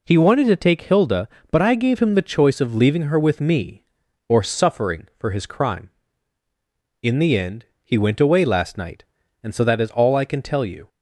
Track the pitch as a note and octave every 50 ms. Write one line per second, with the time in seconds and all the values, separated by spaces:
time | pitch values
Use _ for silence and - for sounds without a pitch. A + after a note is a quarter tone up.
0 | _ - E3+ E3 E3 F#3 A#3 C#4 C#4+ A#3 G3 - - F3 E3+ - - - F#3 G3+
1 | F#3 A#2+ G2 F2+ G2 - _ - _ _ - D#3+ F3+ A3+ B3+ A#3 B3 B3+ B3+ -
2 | A#3+ G#3+ G#3 G3 - - - - D3 C#3 C3+ - C#3+ A#2+ A2+ A2 A#2+ C#3 D3 E3+
3 | D#3+ C#3+ D#3 D#3 D#3 D#3 D3 - C#3+ D#3 E3+ C3+ F2 - G#2+ - _ _ _ _
4 | _ _ _ _ _ _ A#2 A2+ G2 - - - F#3 E3 - - A2 F#2 E2 E2
5 | - _ _ _ - A2 G2 G2+ - - - - C#3 B2 F#2+ - - G2 _ _
6 | _ _ _ _ _ _ _ _ _ _ _ _ _ _ _ _ _ _ _ _
7 | - A#2+ A#2+ C#3+ E3 E3+ B2+ G2 F2+ F2+ G2+ A#2 _ _ _ _ _ _ B2 G#2+
8 | G#2 G#2 G#2+ - D3 C#3+ E3 F#3+ F3+ B2+ G2 F2+ E2+ - - - F2+ E2+ - _
9 | _ _ _ _ _ _ _ _ - A2 G#2+ - A#2 A#2 A2+ A2 A2+ G#2+ - A#2
10 | A#2+ B2+ C3+ C#3 C#3 - - C#3 - - D3 C#3+ B2+ F#2+ E2 D2+ - _ _ _